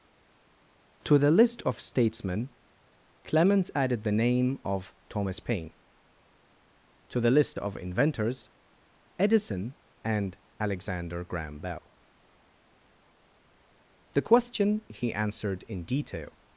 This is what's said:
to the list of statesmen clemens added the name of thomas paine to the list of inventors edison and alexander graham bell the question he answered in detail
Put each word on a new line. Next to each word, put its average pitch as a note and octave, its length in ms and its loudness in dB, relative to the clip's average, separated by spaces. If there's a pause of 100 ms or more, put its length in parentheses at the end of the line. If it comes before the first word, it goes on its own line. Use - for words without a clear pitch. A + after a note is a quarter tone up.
(1040)
to D3 120 6
the C#3+ 140 4
list A3+ 320 4
of - 160 -4
statesmen A2 720 -2 (720)
clemens F#3 500 2
added B2+ 300 0
the G#2+ 80 0
name B2 520 2
of G2 300 -4 (140)
thomas G2 300 -2
paine F2 340 -4 (1400)
to C3 100 -2
the A#2 120 4
list C#3+ 280 2
of G2+ 200 -6
inventors A2+ 760 -2 (680)
edison F3+ 600 0 (280)
and G#2 340 -2 (200)
alexander F2+ 640 -4
graham D#2 380 -6
bell E2+ 340 -10 (2250)
the C#3+ 80 2
question G#3+ 680 2
he - 260 -4
answered G2+ 540 -2
in F#2 160 -6
detail G2+ 520 -6 (200)